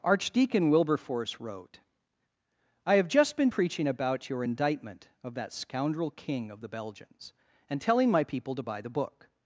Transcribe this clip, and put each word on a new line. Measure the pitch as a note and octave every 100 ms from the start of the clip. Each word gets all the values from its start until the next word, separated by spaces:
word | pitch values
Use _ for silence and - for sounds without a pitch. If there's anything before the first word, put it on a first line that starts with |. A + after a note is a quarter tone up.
Archdeacon | E3+ F#3+ - A#3+ C4 G#3+ D#3+
Wilberforce | D#3 D#3 D3 - B2 A2+ -
wrote: | A#2 G2 F2+ - _ _ _ _ _ _ _ _ _ _ -
I |
have | G3+ F3
just | C#4 D4
been | - C4+
preaching | G#3+ F3 -
about | D3 B2 C3 C3 -
your | B2+
indictment | A#2+ A#2+ D3 D3+ A#2 F#2 - _
of | B2+
that | A#2+ G#2
scoundrel | - - B2+ D3 D#3+ D#3+
king | - - C3+ G#2+
of | G#2
the | A2
Belgians | A2+ A2 G#2 - _ - _ _ _ _
and | C#3
telling | - A#3+ B3+
my | F3
people | D3 C3 C3
to | C3+
buy | B2 G#2
the | A2
book. | B2 C3 _ - _